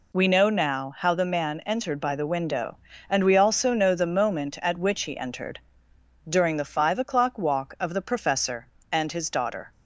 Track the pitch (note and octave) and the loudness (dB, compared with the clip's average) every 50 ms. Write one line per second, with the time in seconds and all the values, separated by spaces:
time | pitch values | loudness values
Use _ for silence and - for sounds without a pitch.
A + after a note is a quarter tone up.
0 | _ _ - F#3 F#3+ F#3+ F#3 F#3 G3+ G#3+ G#3+ G3 D#3 D3 C3+ C3+ C3+ C3+ C#3 - | _ _ 0 2 4 4 6 6 4 4 4 2 0 0 0 -2 -4 -8 -8 -2
1 | - F3+ F3 F3 F#3 F3+ F3+ E3+ D#3+ D3+ D3+ D#3 - - A3 A#3 - F3 D3 D3 | 0 0 2 2 0 0 0 -2 -2 -2 -4 -6 -4 -4 -4 -4 -2 -4 -6 -4
2 | - D3 C#3+ C#3 D3 D3 F3 F3 E3+ D#3 D3+ B2 A2+ - - - - - - - | -2 -4 -2 -4 -2 -2 -2 -2 -2 -2 -2 -4 -4 -6 -10 -16 -20 -20 -20 -20
3 | - - F#3+ G3 F#3 F#3+ F#3+ F#3+ G3 G#3+ G#3+ - - B3+ B3 A3+ G3 F#3+ F3+ E3+ | -6 -2 0 2 4 6 6 6 6 6 4 2 0 0 2 2 2 2 2 2
4 | F3 E3+ F3 F#3 G#3 G#3+ F#3 D3+ C#3+ C#3+ - - - F3 F3 F3 F3 G3 G3+ - | 0 0 2 2 2 2 0 -2 -4 -6 -8 -4 -2 -2 -2 0 -2 -2 -2 -2
5 | - D#3+ C#3 - B2+ B2+ B2 - A#2+ - - - _ _ _ _ _ _ _ _ | -6 -8 -6 -8 -8 -8 -8 -10 -10 -10 -10 -14 _ _ _ _ _ _ _ _
6 | _ _ _ _ _ D#3+ D#3 F#3 F3 E3 D#3 D3+ C#3+ - - D3+ D3+ D#3 F#3 A3+ | _ _ _ _ _ -2 0 2 2 2 0 -2 -4 -4 0 0 2 2 0 -2
7 | B3+ - - B3 B3 B3+ - - F3+ D3+ C#3 C3+ C#3 - - _ F3 D#3+ F3 G3 | -4 0 2 2 2 2 0 -2 0 0 0 0 -2 -6 -6 _ -6 -4 -4 -6
8 | F3+ - B3 A#3 - D#3 C3+ - - - B2 A#2 A#2 _ _ _ _ _ - D#3 | -4 -2 -6 -2 0 0 0 0 -2 -4 -6 -8 -10 _ _ _ _ _ -2 -2
9 | D#3 D#3 D#3+ E3+ D#3+ - - D3 B2 A2+ - F#2+ - - _ _ _ | -2 -2 -4 -6 -6 -2 -2 -2 -2 -2 -6 -8 -12 -14 _ _ _